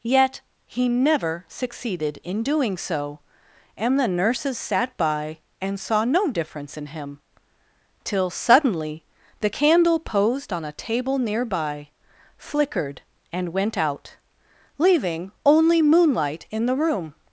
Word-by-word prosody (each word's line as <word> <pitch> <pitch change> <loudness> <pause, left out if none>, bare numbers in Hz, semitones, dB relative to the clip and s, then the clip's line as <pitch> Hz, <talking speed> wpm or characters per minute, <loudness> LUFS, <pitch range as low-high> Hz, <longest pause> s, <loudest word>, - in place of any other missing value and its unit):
Yet 265 +2 +3 0.2
he 250 0 -1
never 240 - +1
succeeded 185 - -5
in 200 +6 -3
doing 265 -8 0
so, 145 -4 -4 0.6
and 250 +6 +1
the 260 - +2
nurses 230 +8 0
sat 235 +6 -1
by 155 -1 -1 0.2
and 195 +1 -4
saw 215 +3 +1
no 350 - +2
difference 155 - -5
in 150 -1 -7
him, 145 -2 -10 0.8
till 190 -3 0
suddenly 175 - +3 0.4
the 210 - +2
candle, 325 +8 +4
posed 230 -1 -1
on 170 -3 -4
a 150 - -7
table 250 - -2
near 235 -1 -1
by, 150 -8 -4 0.5
flickered 270 - -2 0.3
and 180 -1 -4
went 195 +4 -1
out, 145 -3 -3 0.6
leaving 195 - +2
only 320 +3 +6
moonlight 295 - +3
in 220 +2 -1
the 255 +1 +1
room. 205 - -1
215 Hz, 130 wpm, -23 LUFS, 160-265 Hz, 0.8 s, only